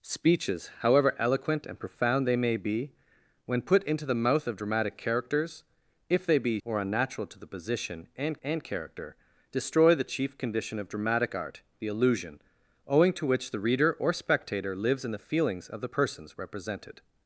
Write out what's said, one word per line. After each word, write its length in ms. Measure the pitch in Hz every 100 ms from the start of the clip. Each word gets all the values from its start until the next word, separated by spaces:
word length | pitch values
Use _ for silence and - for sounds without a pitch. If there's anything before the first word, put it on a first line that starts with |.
Speeches, 680 | - - 160 170 - 87 - -
however 340 | 113 135 135 -
eloquent 480 | 117 135 - 156 -
and 120 | -
profound 480 | 113 _ 120 135 127
they 80 |
may 220 | 123 120 113
be, 360 | 104 110 139 _ _ _ _ _
when 160 | - 123
put 220 | - 196
into 220 | 147 151
the 100 | 143
mouth 320 | 120 117 147 123
of 100 | 101
dramatic 400 | 104 110 107 -
characters, 680 | 117 117 123 147 160 - _ _ _ _ _
if 160 | 175
they 140 | - 147
be 200 | 120 110
or 160 | 117 107
unnatural 480 | 98 107 131 - 98
to 120 | 98
the 80 | 92
position 640 | 95 87 117 - 82 85 -
and 220 | 147 151
and 220 | 139 160
character, 520 | - 92 80 - 76 - _ _ _
destroy 460 | - - 160 160 160
the 80 |
chief 340 | 127 - 135 -
condition 400 | 123 110 - 110
of 100 | 98
dramatic 460 | 104 107 117 120
art 280 | 92 78 - _ _
the 80 | 107
illusion, 520 | 107 123 110 85 73 _ _ _ _ -
owing 260 | 143 180
to 140 | 180 139
which 240 | 127 -
the 100 | 107
reader 340 | 110 127 156
or 200 | - 135
spectator 600 | 175 - 143 - 101 98 95
lives 280 | 110 135
in 80 | 127
the 60 | 104
feelings 500 | _ 156 143 92 -
of 140 | 110
the 80 | 120
persons 500 | - 143 - 78 -
represented. 640 | 92 101 90 98 - - _ _